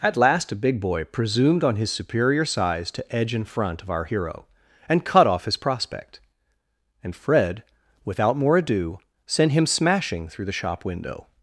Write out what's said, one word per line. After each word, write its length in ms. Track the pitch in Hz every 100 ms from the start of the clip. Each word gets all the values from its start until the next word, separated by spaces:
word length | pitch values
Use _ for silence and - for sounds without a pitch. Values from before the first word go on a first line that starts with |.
At 140 | 104 120
last 340 | 123 170 -
a 40 |
big 240 | 101 127 123
boy 240 | 95 85
presumed 600 | 80 - 113 107 139 175
on 120 | 147
his 160 | 107 110
superior 540 | - 95 117 123 147
size 460 | 156 - 90 85 90
to 240 | - -
edge 200 | 117 113
in 80 | 117
front 380 | 107 - 101 82
of 80 | 90
our 160 | 82
hero, 440 | 82 107 82 - - _ _ _ -
and 180 | 165
cut 220 | - 190 131
off 180 | 90
his 120 | - -
prospect; 640 | 139 127 - 50 - - _ _ _ _ _ _ _ _
and 120 | 110
Fred, 480 | - - 151 90 98 _ _ _ _
without 320 | - 92 110 139
more 200 | 139 175
ado, 420 | 160 104 82 95 _ _ -
sent 260 | - 156
him 140 | 147 160
smashing 640 | - 160 190 - 87 82
through 160 | -
the 80 | 98
shop 320 | - 92 87
window. 420 | 95 87 80 - - _